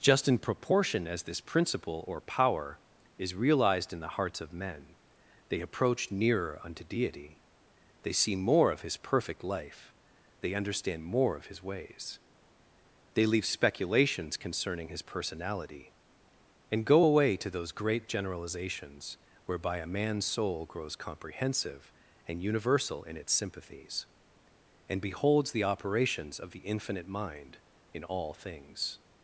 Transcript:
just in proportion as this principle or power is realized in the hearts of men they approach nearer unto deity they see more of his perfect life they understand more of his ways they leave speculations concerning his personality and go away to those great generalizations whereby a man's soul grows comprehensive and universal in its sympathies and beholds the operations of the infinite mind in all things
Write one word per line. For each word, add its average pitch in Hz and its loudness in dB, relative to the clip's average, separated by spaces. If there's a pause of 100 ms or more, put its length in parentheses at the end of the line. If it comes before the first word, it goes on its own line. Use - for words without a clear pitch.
just - 6
in 127 6
proportion 117 2
as 87 -4
this - -8
principle 90 0
or 85 -4
power 82 2 (400)
is 90 -4
realized 107 4
in 87 -6
the 80 -6
hearts 90 -2
of 80 -10
men 85 -8 (540)
they 85 -2
approach 123 0
nearer 98 2
unto 82 -10
deity 78 -6 (580)
they - -4
see 98 0
more 110 4
of 78 -6
his - -6
perfect - -2
life 87 -6 (460)
they 92 -2
understand 98 -2
more 98 2
of - -14
his - -14
ways 92 -10 (960)
they 110 4
leave 110 4
speculations 101 2
concerning 85 -4
his 78 -8
personality 85 -6 (800)
and 110 0
go 147 8
away 147 6
to 95 -6
those 87 -6
great 110 -2
generalizations 87 -6 (260)
whereby 87 -2
a 82 -6
man's 104 0
soul 92 0
grows 80 -8
comprehensive 80 -4 (340)
and 85 -4
universal 107 0
in 80 -10
its - -4
sympathies - -6 (840)
and 95 -2
beholds 143 4
the 101 2
operations 98 0
of 90 -12
the 92 -14
infinite 98 -4
mind 82 -8 (340)
in 80 -10
all 85 -4
things 76 -10 (240)